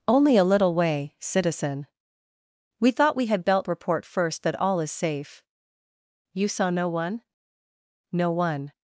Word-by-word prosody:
"Only 265 +2 +6
a 190 - +7
little 190 -1 +4
way, 155 -4 -1
citizen. 150 -6 -2 0.9
We 245 +3 +5
thought 295 +2 +3
we 255 -1 -1
had 205 -5 -1
belt 195 0 +2
report 170 -1 -2
first 170 -4 -3
that 165 - -2
all 190 -1 +1
is 155 -2 -3
safe." 150 -5 -5 0.9
"You 195 +2 0
saw 200 -2 -1
no 175 0 -1
one?" 170 +7 -4 0.9
"No 175 -1 0
one." 160 -5 -2
175 Hz, 150 wpm, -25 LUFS, 165-195 Hz, 0.9 s, a